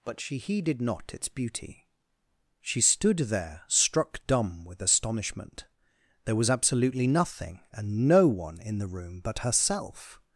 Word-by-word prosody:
But -, -, -10 dB
she 140 Hz, -, -7 dB
heeded 165 Hz, -4 st, -3 dB
not 115 Hz, -4 st, -5 dB
its -, -, -6 dB
beauty. 120 Hz, -3 st, -9 dB, 0.7 s
She 120 Hz, -, -4 dB
stood 200 Hz, -, +5 dB
there, 95 Hz, -, -4 dB
struck 160 Hz, -1 st, +3 dB
dumb 105 Hz, -11 st, -1 dB
with 90 Hz, +3 st, -17 dB
astonishment. 105 Hz, +2 st, 0 dB, 0.6 s
There 110 Hz, -, -2 dB
was 115 Hz, +2 st, +2 dB
absolutely 130 Hz, 0 st, +2 dB
nothing 135 Hz, -, -2 dB
and 110 Hz, +4 st, -2 dB
no 180 Hz, +1 st, +8 dB
one 85 Hz, -, -5 dB
in 110 Hz, -2 st, -7 dB
the 100 Hz, -1 st, -6 dB
room 90 Hz, -1 st, -13 dB
but 110 Hz, +3 st, -7 dB
herself! 125 Hz, -, -1 dB
115 Hz, 145 wpm, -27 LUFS, 95-130 Hz, 0.7 s, no